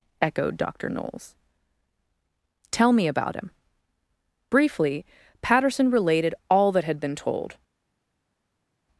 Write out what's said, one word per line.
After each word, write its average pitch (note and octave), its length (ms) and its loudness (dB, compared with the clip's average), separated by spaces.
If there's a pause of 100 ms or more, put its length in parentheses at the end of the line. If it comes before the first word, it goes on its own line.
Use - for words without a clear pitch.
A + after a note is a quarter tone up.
(200)
echoed D3+ 360 -2
Doctor - 320 -6
Knowles. - 480 -10 (1300)
"Tell A#3+ 240 2
me G#3 140 2
about - 280 -4
him." - 160 -12 (960)
Briefly F3 560 0 (360)
Patterson C4 500 2
related E3 440 2 (140)
all G3+ 220 4
that F#3 120 0
had D3+ 160 -4
been D3 160 -4
told - 420 -6 (1400)